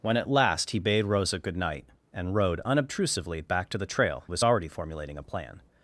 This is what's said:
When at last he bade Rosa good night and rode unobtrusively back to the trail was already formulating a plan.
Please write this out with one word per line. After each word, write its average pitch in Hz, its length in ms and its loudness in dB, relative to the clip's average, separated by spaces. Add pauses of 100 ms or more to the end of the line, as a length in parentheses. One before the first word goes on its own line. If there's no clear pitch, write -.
When 113 160 2
at 110 120 0
last 123 420 4
he 110 80 0
bade 104 260 2
Rosa 98 320 2
good 87 180 -6
night 82 300 -4 (260)
and 92 220 -4
rode 95 280 2
unobtrusively 127 800 -2
back 90 280 -2
to - 80 -4
the 98 80 -2
trail 82 400 0
was 87 160 -2
already 113 280 4
formulating 78 500 -8
a 71 40 -12
plan. 71 380 -12 (240)